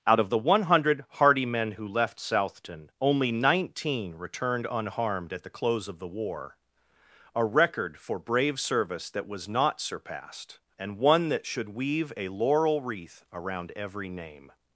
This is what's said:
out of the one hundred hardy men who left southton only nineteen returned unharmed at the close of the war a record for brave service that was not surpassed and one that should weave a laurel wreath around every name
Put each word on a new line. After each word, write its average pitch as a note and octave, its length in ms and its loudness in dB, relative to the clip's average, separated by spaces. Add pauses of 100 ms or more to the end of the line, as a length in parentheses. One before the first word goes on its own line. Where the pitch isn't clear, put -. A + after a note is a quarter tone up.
out A2 120 8
of G2 120 0
the A#2 60 2
one E3+ 260 4
hundred D3+ 460 2
hardy C#3 360 6
men A2+ 280 0
who G#2+ 140 -8
left A2 300 0
southton F#2+ 720 -2 (100)
only C3+ 320 4
nineteen B2+ 840 0
returned A#2 540 -4
unharmed G#2 600 -2
at F#2 120 -6
the - 60 -12
close A#2 380 0
of F2+ 120 -10
the F#2 80 -8
war F2 500 -6 (760)
a A#2 100 4
record A2 540 2
for - 180 -4
brave C3 420 0
service F2+ 520 -2
that G2+ 160 -4
was G2 200 -8
not B2+ 320 2
surpassed - 800 -10 (220)
and G2 180 -6
one D#3 320 6
that B2+ 160 -2
should G#2 300 -6
weave C#3+ 420 -4
a G2 120 -6
laurel D3 520 2
wreath G#2 500 -10
around F2+ 440 -6
every G2 340 -8
name D#2 420 -12 (240)